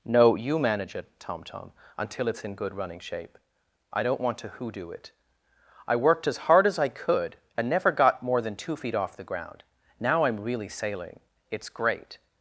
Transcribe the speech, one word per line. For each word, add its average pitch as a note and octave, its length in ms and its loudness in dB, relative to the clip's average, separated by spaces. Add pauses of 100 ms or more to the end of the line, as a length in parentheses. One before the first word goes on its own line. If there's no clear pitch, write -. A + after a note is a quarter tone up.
"No, A#2+ 280 8
you B2 240 -2
manage G#2+ 380 0
it, F2+ 120 -8 (120)
Tom E2 240 -8
Tom, F#2+ 300 -14 (220)
until G#2+ 320 -4
it's A2 160 -4
in G2+ 120 -8
good F#2+ 180 -6
running F#2 260 -8
shape. - 380 -10 (560)
I G#2+ 120 -2
don't B2+ 160 0
want A#2+ 180 -2
to G#2+ 100 -12
'hoodoo' G#2 420 -8
it. - 200 -14 (800)
I A#2+ 80 2
worked D#3 320 2
as - 180 -4
hard F#3 200 8
as F3+ 120 0
I C#3+ 80 2
could, F#2+ 500 -2 (200)
and A#2 120 -2
never F3+ 220 2
got C3+ 320 4
more B2 180 2
than A2 140 -6
two D3 240 -6
feet A2+ 180 -6
off G2 220 -2
the F#2+ 140 -14
ground. E2+ 320 -8 (360)
Now D3 260 2
I'm A2+ 160 0
really A2 280 -4
sailing. G2+ 520 -6 (300)
It's - 200 -8
great!" - 480 -4 (220)